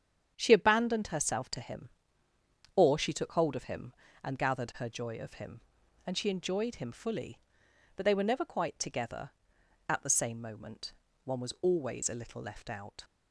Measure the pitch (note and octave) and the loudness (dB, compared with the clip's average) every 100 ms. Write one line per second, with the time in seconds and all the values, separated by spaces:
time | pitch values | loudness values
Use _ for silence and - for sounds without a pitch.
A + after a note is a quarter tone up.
0 | _ _ _ - - G#3 G#3+ G#3+ A#3 A3+ | _ _ _ -6 8 8 10 4 2 -2
1 | G3+ D3+ - A#2 - - - - B2 _ | -2 -2 -2 -2 -4 -10 -10 -12 -14 _
2 | _ _ _ _ _ _ - - D#3 D3+ | _ _ _ _ _ _ -2 6 8 8
3 | - D3+ D#3+ - D#3+ B2+ - F2 A2+ _ | 0 -2 0 2 2 0 -6 -8 -10 _
4 | - - C3+ C3+ C3+ C3 A#2 - A#2+ - | -20 -12 -8 0 0 0 -4 -6 -8 -6
5 | A#2 A2+ - - G#2+ A2+ _ _ _ _ | -8 -8 -10 -10 -12 -12 _ _ _ _
6 | - F#3 G#3 F#3 - F#3+ A#3 - A#2 - | -6 -2 -2 -2 -2 -2 -2 -6 -10 -6
7 | A3+ G3 - A2+ _ _ _ _ _ - | -6 -4 -8 -14 _ _ _ _ _ -2
8 | F#3+ G3+ G3+ C4 E4 - E3 - D3+ B2+ | 2 4 2 0 -2 -2 -2 -4 -6 -4
9 | A#2 A2+ C#3 _ _ _ _ _ - D#3 | -4 -8 -12 _ _ _ _ _ -4 -2
10 | - - A#2+ A#2 A#2 G#2+ A2 A2 - - | 2 0 0 -6 -10 -10 -12 -12 -14 -16
11 | _ _ - C3 B2 - F3+ F3 B2+ A#2+ | _ _ -6 -4 -4 0 2 2 0 -4
12 | - A#2+ A#2 B2 A2 - - G#2 G#2 - | -6 -6 -8 -10 -10 -12 -10 -10 -10 -16
13 | - _ _ | -20 _ _